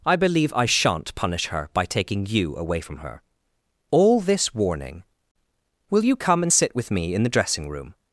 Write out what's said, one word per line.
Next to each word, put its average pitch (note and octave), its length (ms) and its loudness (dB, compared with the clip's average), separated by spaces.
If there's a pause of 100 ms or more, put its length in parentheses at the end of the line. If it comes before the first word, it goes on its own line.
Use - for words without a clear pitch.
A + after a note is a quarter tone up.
I E3+ 100 4
believe E3+ 380 2
I B2 120 2
shan't G#2 500 0
punish F2 320 -4
her D2+ 260 -6
by F#2 120 0
taking G2+ 400 -4
you G2 300 0
away E2 260 -4
from D2+ 180 -10
her C#2+ 240 -14 (680)
all G#3 300 6
this G3 320 -2
warning; E2+ 520 -4 (840)
will G#3+ 160 2
you C4 120 4
come F3 260 2
and E3+ 100 0
sit - 240 2
with A#2+ 160 -4
me F2 240 0
in G2+ 80 2
the A#2+ 80 2
dressing G2 380 -2
room?" C#2+ 260 -10 (200)